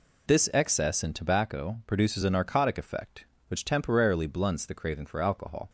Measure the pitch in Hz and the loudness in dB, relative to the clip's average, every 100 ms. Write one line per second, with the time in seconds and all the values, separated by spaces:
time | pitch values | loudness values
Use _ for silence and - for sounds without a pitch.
0 | _ _ - 156 - 139 156 - 76 - | _ _ 2 4 4 2 2 0 0 0
1 | 80 - 82 95 110 69 78 113 - 101 | -4 -4 0 0 0 -4 -6 -8 -2 2
2 | 107 - 95 92 90 139 139 - - - | 2 2 2 2 2 2 2 -2 -8 -10
3 | - - - _ _ - - 147 143 117 | -10 -20 -20 _ _ -8 -2 -2 2 4
4 | 113 85 78 87 98 82 - 80 82 73 | 4 2 0 -2 -2 -2 -6 -6 -6 -6
5 | 71 78 92 95 - 85 - | -6 -2 -2 -2 -8 -12 -12